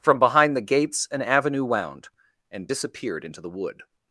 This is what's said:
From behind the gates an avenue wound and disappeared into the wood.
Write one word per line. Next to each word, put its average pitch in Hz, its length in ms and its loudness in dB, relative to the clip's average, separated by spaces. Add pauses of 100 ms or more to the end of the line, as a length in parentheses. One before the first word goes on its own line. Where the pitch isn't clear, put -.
From 143 160 4
behind 143 400 4
the 123 40 0
gates 143 500 0
an 139 100 -6
avenue 139 420 0
wound 95 460 -4 (440)
and 95 160 -12
disappeared 98 580 -8
into 80 160 -16
the 85 80 -6
wood. 90 340 -8 (280)